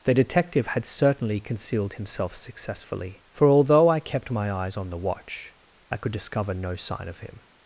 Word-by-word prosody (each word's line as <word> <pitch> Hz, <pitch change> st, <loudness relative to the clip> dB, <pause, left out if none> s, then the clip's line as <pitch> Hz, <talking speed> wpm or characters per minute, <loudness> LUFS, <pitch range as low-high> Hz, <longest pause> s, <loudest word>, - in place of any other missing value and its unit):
The 130 Hz, -, +4 dB
detective 145 Hz, +2 st, +2 dB
had 125 Hz, -, -2 dB
certainly 140 Hz, -8 st, +2 dB
concealed 105 Hz, -1 st, -3 dB
himself 100 Hz, -3 st, -5 dB
successfully, 95 Hz, +2 st, -6 dB
for 150 Hz, -, +5 dB
although 150 Hz, +3 st, +8 dB
I 160 Hz, -1 st, +3 dB
kept 135 Hz, -4 st, -6 dB
my 105 Hz, -3 st, -2 dB
eyes 95 Hz, 0 st, -5 dB
on 95 Hz, -2 st, -7 dB
the 85 Hz, -, -8 dB
watch 90 Hz, +1 st, -7 dB, 0.4 s
I -, -, -3 dB
could -, -, -5 dB
discover 105 Hz, -2 st, -3 dB
no 90 Hz, -1 st, -6 dB
sign -, -, -5 dB
of -, -, -12 dB
him. -, -, -16 dB
110 Hz, 180 wpm, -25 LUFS, 95-140 Hz, 0.4 s, although